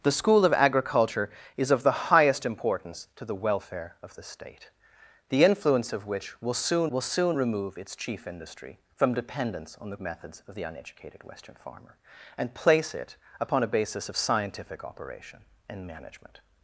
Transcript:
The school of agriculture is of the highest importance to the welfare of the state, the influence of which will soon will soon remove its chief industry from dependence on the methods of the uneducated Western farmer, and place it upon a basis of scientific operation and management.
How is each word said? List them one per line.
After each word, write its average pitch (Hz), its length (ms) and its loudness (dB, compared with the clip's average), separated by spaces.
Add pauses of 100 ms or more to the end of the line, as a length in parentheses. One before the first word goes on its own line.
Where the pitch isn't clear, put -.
The 143 80 6
school 214 340 6
of 160 80 6
agriculture 127 760 2 (280)
is 127 120 0
of 127 140 4
the - 260 2
highest 151 340 6
importance 101 720 -4
to - 80 -12
the 107 100 -4
welfare 95 640 -4
of - 140 -16
the - 80 -16
state, - 480 -16 (580)
the 135 140 6
influence 156 500 4
of 104 140 -8
which 98 340 -6
will 120 140 -2
soon 170 340 0
will 127 140 -2
soon 175 320 0
remove 110 440 0
its - 180 -12
chief - 320 -8
industry 80 500 -14 (160)
from 127 200 2
dependence 113 680 -6
on 107 100 -10
the 98 100 -8
methods 85 460 -10
of 95 80 -18
the 101 80 -8
uneducated - 640 -14
Western - 320 -18
farmer, - 400 -18 (400)
and 127 180 -4
place 160 400 4
it - 220 -10 (240)
upon 123 240 2
a 107 80 -2
basis 107 360 -2
of - 80 -8
scientific 101 680 -2
operation - 560 -14 (280)
and 98 160 -10
management. 80 560 -16 (240)